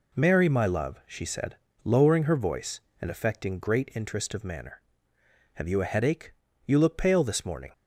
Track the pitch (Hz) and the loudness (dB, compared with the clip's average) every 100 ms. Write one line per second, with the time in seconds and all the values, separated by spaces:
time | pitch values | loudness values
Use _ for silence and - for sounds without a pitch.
0 | _ - 156 185 175 131 104 87 69 - | _ 0 4 6 4 4 2 0 -4 -10
1 | _ - - - - - _ _ - 123 | _ -10 -8 -6 -8 -10 _ _ 0 4
2 | 147 165 151 156 95 65 - - _ _ | 6 4 2 0 0 -4 -8 -14 _ _
3 | - - 113 - 98 92 104 110 - 113 | -10 -4 -4 -4 -6 -6 -2 -2 -2 -8
4 | 107 104 - 101 95 80 60 - _ _ | -6 -6 -6 -8 -8 -10 -12 -18 _ _
5 | _ _ _ _ _ - 82 98 90 104 | _ _ _ _ _ -10 -2 -2 0 0
6 | 123 165 - _ _ _ - 143 160 - | 0 -2 -10 _ _ _ 0 4 4 2
7 | 185 185 127 - 95 71 64 _ | 2 2 2 -4 -6 -10 -12 _